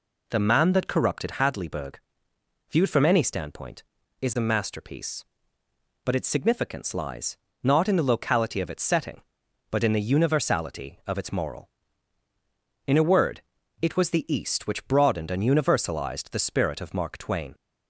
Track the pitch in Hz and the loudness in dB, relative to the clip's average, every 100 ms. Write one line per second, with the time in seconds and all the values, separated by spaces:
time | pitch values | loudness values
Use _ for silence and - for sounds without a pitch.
0 | _ _ _ 110 104 123 170 185 - - | _ _ _ 0 2 4 4 2 0 2
1 | 110 - 82 - 139 107 82 76 69 - | 2 0 -8 -2 -2 -2 -6 -6 -8 -14
2 | _ _ _ _ _ _ _ 160 185 147 | _ _ _ _ _ _ _ 0 2 4
3 | 147 190 - 92 76 - 64 52 _ _ | 4 4 2 -4 -8 -10 -14 -14 _ _
4 | _ _ 131 120 113 110 - - - 67 | _ _ -4 0 0 0 -2 -10 -12 -10
5 | - - - _ _ _ _ _ _ _ | -8 -10 -14 _ _ _ _ _ _ _
6 | - 127 - 139 175 240 - - - 92 | -2 -2 0 0 0 -2 -4 -6 -6 -4
7 | 73 60 - - _ _ 123 143 190 190 | -6 -6 -8 -8 _ _ 2 2 4 2
8 | 135 117 - 120 113 - 85 71 - 165 | 2 0 2 0 0 -2 -4 -2 0 0
9 | - - _ _ _ _ _ 110 110 107 | -2 -14 _ _ _ _ _ 0 2 2
10 | 107 143 165 151 - 87 78 - 69 82 | 2 2 4 2 2 0 0 -10 -14 -12
11 | - 95 - 95 78 62 - _ _ _ | -6 -4 -2 -2 -4 -6 -16 _ _ _
12 | _ _ _ _ _ _ _ _ - 147 | _ _ _ _ _ _ _ _ 0 2
13 | 160 185 82 - _ _ _ _ 165 - | 4 2 2 -4 _ _ _ _ -2 0
14 | 175 170 - 131 - - - 104 _ 139 | 0 0 0 -2 -2 -4 -4 -6 _ 4
15 | 143 85 80 92 110 147 151 170 - 78 | 4 2 -2 0 4 4 4 2 0 -2
16 | 67 69 - - - - 90 73 87 95 | -4 -6 -8 -4 -2 0 0 -2 -6 -4
17 | 82 - - 92 69 67 _ _ | -4 -8 -4 -4 -4 -14 _ _